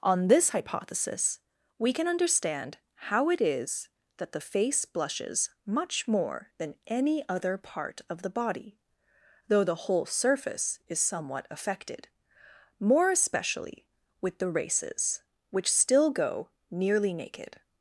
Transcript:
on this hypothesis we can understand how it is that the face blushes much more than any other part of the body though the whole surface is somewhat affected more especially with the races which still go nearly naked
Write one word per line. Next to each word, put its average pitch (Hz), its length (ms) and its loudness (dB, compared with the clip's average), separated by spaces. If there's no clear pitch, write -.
on 185 240 4
this 311 220 8
hypothesis - 880 -4
we 247 160 2
can 330 160 0
understand 180 680 -2
how 262 360 0
it 349 120 2
is 139 480 0
that 160 140 -8
the 151 80 -4
face - 480 0
blushes - 680 -4
much 285 420 -4
more 180 500 -2
than 156 180 -8
any 277 420 0
other 185 280 -2
part - 520 -10
of 170 120 -8
the 185 80 -6
body 226 480 -4
though 208 160 6
the 170 220 -2
whole 180 200 2
surface - 840 -2
is 165 120 -4
somewhat 139 500 -4
affected - 600 -8
more 302 320 6
especially - 760 -2
with 185 180 -2
the 185 100 0
races - 760 -2
which 190 200 0
still 285 400 6
go 147 380 -2
nearly 196 440 0
naked - 460 -12